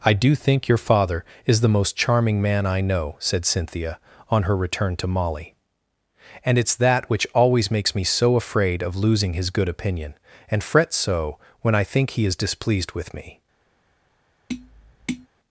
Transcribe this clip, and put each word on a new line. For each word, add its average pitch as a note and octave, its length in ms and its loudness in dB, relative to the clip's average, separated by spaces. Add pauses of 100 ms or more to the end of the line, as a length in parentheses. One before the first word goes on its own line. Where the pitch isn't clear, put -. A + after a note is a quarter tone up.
"I A2 100 4
do B2+ 220 4
think C3+ 320 0
your A#2 120 4
father F#2 440 2 (220)
is A2+ 160 2
the A#2+ 60 4
most G#2 280 2
charming A#2 460 0
man G2+ 240 0
I F#2+ 160 0
know," F2+ 380 -2
said - 260 -4
Cynthia, E2 540 -4 (300)
on A2 140 2
her G2 140 2
return F#2 380 -2
to F#2 120 -6
Molly; F2 460 -4 (880)
"and B2 140 2
it's A#2+ 200 0
that B2+ 340 2
which - 260 -2
always B2 340 4
makes G#2+ 240 -2
me F#2+ 120 -2
so A#2+ 320 2
afraid F#2 440 0
of F2+ 140 -6
losing G2+ 380 2
his F2+ 160 -4
good F#2 180 0
opinion, E2 480 -6 (320)
and G#2 160 -2
fret - 300 2
so E2 440 -2 (260)
when A2+ 120 2
I G#2 80 2
think C3+ 280 0
he A2+ 140 0
is F#2 120 -2
displeased - 560 -4
with E2 200 -8
me. - 280 -16 (2000)